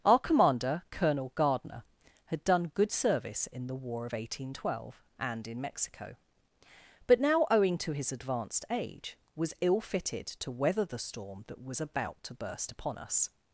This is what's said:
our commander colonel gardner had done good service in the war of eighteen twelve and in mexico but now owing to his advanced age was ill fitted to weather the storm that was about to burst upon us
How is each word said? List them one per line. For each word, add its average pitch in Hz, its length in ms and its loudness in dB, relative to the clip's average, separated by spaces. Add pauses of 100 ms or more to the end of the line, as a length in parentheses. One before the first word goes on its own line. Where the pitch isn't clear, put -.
our 220 140 8
commander 156 720 4
colonel 143 460 0
gardner 135 480 0 (420)
had 156 180 -6
done 175 300 4
good 214 180 2
service 135 600 0
in 127 160 -6
the 131 80 -4
war 120 320 -6
of 117 80 -4
eighteen 131 400 -6
twelve 120 480 -6 (160)
and 117 280 -6
in 117 140 -8
mexico - 560 -8 (880)
but 240 140 8
now 302 320 4
owing 190 280 6
to 160 120 -4
his 139 220 -4
advanced 123 560 -4
age 127 480 -8 (180)
was 160 240 -2
ill 180 220 4
fitted - 460 -4
to - 240 -8
weather 170 340 2
the 123 140 -8
storm 98 480 -10
that - 140 -12
was 131 200 -6
about 139 420 -4
to - 100 -14
burst - 380 -8
upon - 260 -6
us - 320 -4 (240)